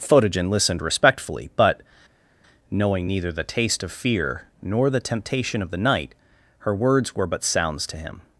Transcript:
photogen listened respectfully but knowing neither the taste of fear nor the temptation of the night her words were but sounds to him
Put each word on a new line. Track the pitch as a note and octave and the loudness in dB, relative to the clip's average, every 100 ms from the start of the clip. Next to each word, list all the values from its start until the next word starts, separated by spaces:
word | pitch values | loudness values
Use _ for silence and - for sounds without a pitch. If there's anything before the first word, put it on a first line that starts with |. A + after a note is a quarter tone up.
photogen | - D3 G#2+ F#2 F2+ | 6 6 6 0 0
listened | G#2 - F2 | 2 0 0
respectfully | D#2+ - C3 - - B1+ - | -4 4 4 4 -8 -8 -6
but | - G2+ - - _ - _ _ _ _ _ _ | 4 4 4 -10 _ -20 _ _ _ _ _ _
knowing | G2 G2+ F#2+ F2+ | -2 0 0 -2
neither | G2 F2 | -2 -2
the | D#2+ | -6
taste | E2 - A2+ - | -4 -2 -2 -2
of | F2+ | -6
fear | - B2+ G#2 C#2+ - - _ | -4 -2 0 0 -4 -12 _
nor | F#2 G#2+ C3+ | -4 0 0
the | C3 | 0
temptation | - A#2 - C3 A#2+ A#2 | -2 -6 -4 -4 -2 -4
of | F2 | -4
the | F2 | -2
night | A#2+ G#2 C#2 - _ _ _ _ | 0 0 -4 -14 _ _ _ _
her | - G2+ | -4 0
words | B2+ C3+ A#2 - | 2 2 0 -4
were | F2+ | -4
but | E2+ | -2
sounds | - F#2 E2 C#2+ - | -2 0 0 -4 -8
to | D#2 | -10
him | D2+ G1+ _ | -12 -14 _